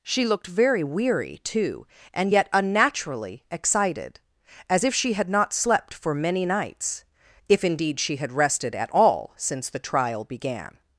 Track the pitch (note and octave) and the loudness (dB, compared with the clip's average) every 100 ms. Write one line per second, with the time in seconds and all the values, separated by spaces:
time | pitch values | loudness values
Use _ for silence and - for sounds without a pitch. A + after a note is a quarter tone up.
0 | - - A#3 G#3 - F3+ B3+ A#3 C#3+ E3 | -4 -2 0 0 -2 2 2 2 0 0
1 | B3+ F3+ D2+ - - A3 F3 C#2 - - | 0 0 -4 -10 -4 -2 -2 -4 -14 -20
2 | - - F#3+ G3 - G3 G3 G3+ C4+ - | -10 -4 2 2 4 2 2 2 2 0
3 | E3 B2+ G2+ G#2 _ E3+ - G#3 G3 C3+ | -8 -6 -8 -10 _ -6 0 2 0 -2
4 | C2+ - _ _ _ - - F#3 B3+ - | -10 -16 _ _ _ -20 0 2 2 0
5 | B3+ G3+ F3 G3+ G#3 - A#3 A3 - - | -2 0 0 0 0 0 2 2 0 -6
6 | E3 D3 E3 F#3 F3+ G3+ C#3 - - - | -4 0 0 0 0 -2 -4 -6 -8 -8
7 | _ _ _ _ - G3 F#3 D#3 D#3 C#3 | _ _ _ _ 2 4 4 0 -2 -2
8 | - C#3 C#3+ B2+ D3 - A#2+ G#2+ A2+ F3 | -4 -4 -4 0 2 2 -4 -4 0 4
9 | G#3+ F2 - - - C3+ - B2+ - C#3 | 4 4 -8 -8 -6 -6 -6 -8 -2 0
10 | B2 A2 G#2+ A#2+ C3+ A#2 D2+ _ _ | 0 -4 -8 -8 -6 -6 -10 _ _